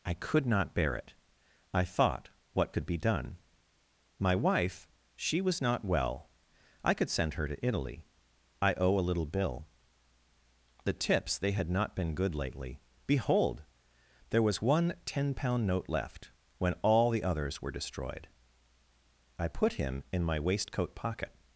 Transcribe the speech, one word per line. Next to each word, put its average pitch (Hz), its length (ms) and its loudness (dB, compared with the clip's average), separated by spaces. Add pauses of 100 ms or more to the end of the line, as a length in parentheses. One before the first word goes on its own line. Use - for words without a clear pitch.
I 87 100 -2
could 143 320 2
not 101 280 2
bear 73 220 2
it. - 180 -10 (600)
I 92 100 4
thought 90 460 0 (240)
what - 200 2
could 73 160 -2
be 85 100 0
done. 85 400 0 (800)
My 92 160 4
wife 113 540 0 (260)
she - 260 -2
was 185 200 -2
not 120 220 0
well. 67 480 0 (540)
I 196 100 4
could 160 140 -2
send 113 240 0
her 76 160 -4
to 73 180 -4
Italy. 78 380 -4 (560)
I 98 140 4
owe 92 220 4
a 95 60 2
little 85 220 0
bill. 73 420 -4 (1200)
The 196 80 2
tips - 440 0
they 101 140 0
had 95 180 -2
not 95 280 0
been 82 180 0
good 90 200 0
lately. 65 440 -6 (280)
Behold! 143 560 2 (680)
There 117 140 4
was 107 200 0
one 165 320 2 (140)
ten 139 260 -2
pound 123 320 0
note 92 240 0
left - 420 -6 (280)
when 90 240 2
all 113 260 6
the 117 140 0
others 76 360 -2
were 69 120 -6
destroyed. - 560 -8 (1120)
I 85 80 -2
put 220 260 0
him 69 300 -4 (100)
in 90 100 0
my 80 160 0
waistcoat 92 540 -2
pocket." - 420 -8 (200)